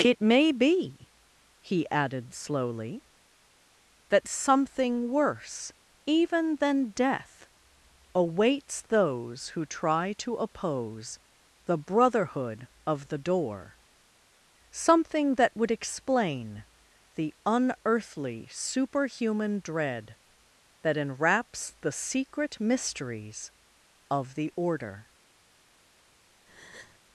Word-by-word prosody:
"It 245 -2 +6
may 245 +9 +7
be," 305 +7 +2 0.5
he 175 -7 -1
added 135 -4 -1
slowly, 125 - -5 1.1
"that - - +5
something 260 -3 +2
worse 290 0 -1 0.3
even 325 0 +3
than 280 -3 +2
death 250 +6 -2 0.7
awaits 210 - +2
those 130 - 0
who 165 - -5
try 165 +5 0
to 225 +2 -5
oppose 125 - -5 0.5
the 175 - +1
Brotherhood 155 - +1 0.2
of 145 -3 -2
the 155 - -5
Door 180 +5 -3 0.9
something 315 -4 +4
that 235 -4 +4
would 230 +1 +1
explain 165 - -2 0.5
the 155 -2 -4
unearthly, 215 - 0
superhuman 235 -6 -1
dread 135 - -4 0.7
that 155 -2 +1
enwraps 155 - +1
the - - -1
secret 275 0 -3
mysteries 120 - -3 0.6
of 135 -1 -2
the 155 0 -4
order. 130 - -4
200 Hz, 85 wpm, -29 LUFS, -, 1.1 s, may